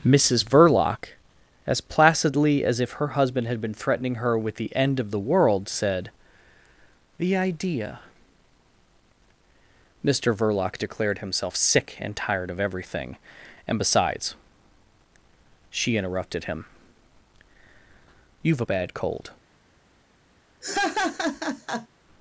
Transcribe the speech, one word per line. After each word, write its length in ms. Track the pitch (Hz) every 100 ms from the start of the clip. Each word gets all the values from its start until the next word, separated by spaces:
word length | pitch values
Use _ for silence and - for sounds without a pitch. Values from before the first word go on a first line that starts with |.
Missus 400 | 120 139 - 120
Verloc, 640 | - 139 170 107 82 - - - _ _ _ _ -
as 120 | 131
placidly 840 | - - 156 160 156 143 147 143
as 140 | - 117
if 140 | 123
her 160 | - 147
husband 380 | 143 131 127 117
had 140 | 120
been 140 | 110
threatening 400 | 107 - 117 127
her 220 | 117 120 113
with 180 | 110
the 160 | - 113
end 240 | - 135 131
of 120 | 107
the 80 | 104
world, 500 | 104 185 135 101 101
said: 400 | - 104 92 92 _ - - - - _ _ - _ _ -
"The 180 | 180 190
idea!" 640 | 190 165 185 143 104 123 - _ _ _ _ _ _ _ _ _ _ _ _ _ _ _ _ _ _ _
Mister 320 | 147 135 123
Verloc 460 | 104 110 101 92 -
declared 400 | 107 - 107 101
himself 360 | 98 - 92
sick 420 | - - - - -
and 160 | 107
tired 340 | 107 - 98 90
of 100 | 90
everything, 580 | 101 92 - 87 64 65 - - - - -
and 120 | 110
besides, 580 | 104 110 87 - - - _ _ _ _ _ _ _ _ _ _ _ _ _
She 280 | - - 110
interrupted 480 | 95 92 87 85 -
him. 180 | 80 - - - _ _ _ _ _ _ _ - - - - - - _ _
"You've 220 | 156 143
a 40 |
bad 300 | 117 95 90
cold." 380 | - 87 - - - _ _ _ _ _ _ _ _ _ _ _ _ 403 403 392 - 359 - 330 285 320 - - 240 - _ _ -